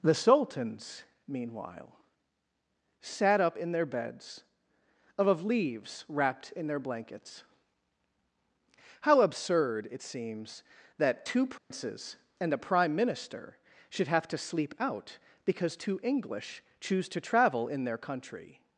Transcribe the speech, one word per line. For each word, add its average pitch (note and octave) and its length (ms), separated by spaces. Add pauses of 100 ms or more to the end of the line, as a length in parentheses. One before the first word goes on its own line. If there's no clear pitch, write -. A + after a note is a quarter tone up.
The D#3 120
sultans, D3 880 (240)
meanwhile, C#3 680 (1040)
sat G3+ 380
up E3+ 160
in E3+ 160
their E3+ 140
beds A#2+ 560 (760)
of G3 100
of F3+ 180
leaves E3+ 640
wrapped C#3 460
in E3+ 120
their D3 140
blankets. A#2 640 (1600)
How C#4+ 200
absurd C#3+ 680
it B2 100
seems A2 640 (340)
that C#3 300
two C4 220
princes - 720 (240)
and E3+ 120
a C#3 60
prime F3 380
minister - 640 (320)
should E3 180
have D#3+ 220
to D#3+ 80
sleep D3+ 420
out A3 400 (260)
because F3 300
two G3 260
English A3+ 600 (160)
choose F#3+ 300
to F3 100
travel C#3+ 480
in C3+ 160
their A#2 140
country! B2 680 (140)